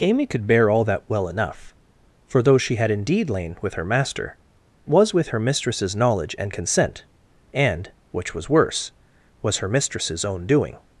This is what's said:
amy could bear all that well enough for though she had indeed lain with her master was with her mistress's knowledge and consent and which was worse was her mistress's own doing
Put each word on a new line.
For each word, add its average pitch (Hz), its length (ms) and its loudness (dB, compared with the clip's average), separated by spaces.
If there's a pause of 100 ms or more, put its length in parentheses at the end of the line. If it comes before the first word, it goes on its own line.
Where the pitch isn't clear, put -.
amy 240 240 2
could 113 220 -4
bear 117 200 6
all 110 160 4
that 104 240 -2
well 101 200 -2
enough 85 480 -6 (520)
for 127 140 2
though 135 160 6
she - 180 0
had 110 140 0
indeed 143 400 0
lain 90 320 -6
with 98 140 -6
her 80 100 -6
master 123 500 -4 (520)
was 196 240 4
with 170 180 2
her 113 100 -2
mistress's 110 560 -2
knowledge 107 420 0
and 98 160 -6
consent - 500 -2 (480)
and 98 380 -2 (220)
which - 240 -6
was 80 120 -8
worse - 440 2 (500)
was 107 160 -2
her 95 100 -4
mistress's 104 560 -2
own 95 220 -6
doing 107 320 2 (220)